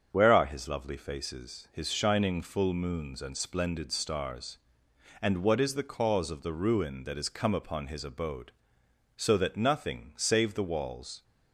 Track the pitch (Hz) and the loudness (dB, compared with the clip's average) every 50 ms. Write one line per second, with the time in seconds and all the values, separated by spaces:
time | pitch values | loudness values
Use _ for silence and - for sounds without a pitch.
0 | _ _ - 92 107 113 113 95 76 69 69 67 - 76 71 69 65 69 71 69 | _ _ 4 6 8 10 10 8 6 4 -2 -10 -6 -6 -6 -6 -4 -8 -10 -8
1 | - - 71 69 - - - 64 62 60 - - - _ _ - 78 - - - | -6 -8 -8 -6 -6 -8 -10 -12 -14 -14 -16 -18 -20 _ _ -8 -6 -4 -2 2
2 | - 107 104 101 101 95 90 85 82 - - 98 98 92 87 87 90 87 87 82 | 2 4 4 4 4 2 0 -2 -4 -4 0 2 2 2 2 0 -2 -2 -2 -4
3 | 76 69 65 - 73 67 67 - - - - 90 87 87 85 80 76 67 - - | -6 -8 -8 -10 -10 -10 -8 -8 -8 -6 -2 -2 -2 -2 -2 -4 -6 -6 -6 -6
4 | - - 78 73 69 65 62 62 - - - _ _ _ _ _ _ _ _ _ | -4 -4 -4 -4 -4 -6 -8 -10 -12 -14 -16 _ _ _ _ _ _ _ _ _
5 | _ - - - - 104 98 87 87 107 110 117 139 135 135 143 135 - - - | _ -20 -12 -4 -2 0 0 2 4 4 4 4 2 0 0 -6 -6 -6 -4 0
6 | 117 110 107 95 82 78 82 69 71 85 80 80 92 110 120 104 87 71 67 65 | 2 2 4 2 2 -2 -6 -6 -4 -6 -4 0 2 2 2 2 0 -2 -6 -8
7 | 64 69 69 71 71 - _ - - 107 98 85 - - 82 76 71 69 78 73 | -8 -8 -6 -6 -6 -8 _ -2 0 0 0 0 -2 -4 -6 -6 -6 -6 -8 -8
8 | 67 71 67 - 85 78 69 64 60 - _ _ _ _ _ _ _ _ _ _ | -10 -10 -6 -6 -4 -4 -4 -8 -12 -18 _ _ _ _ _ _ _ _ _ _
9 | _ _ _ - - - 110 92 92 - - 98 110 135 151 147 - - 65 60 | _ _ _ -6 4 4 4 4 4 0 0 2 2 2 2 2 -2 -8 -8 -8
10 | 58 65 - - - - 113 113 113 107 101 104 101 85 82 76 69 64 62 62 | -12 -18 -8 -4 0 2 4 4 4 2 0 -4 -2 -2 -2 -2 -2 -4 -8 -12
11 | - - - - _ _ _ _ _ _ | -12 -14 -16 -16 _ _ _ _ _ _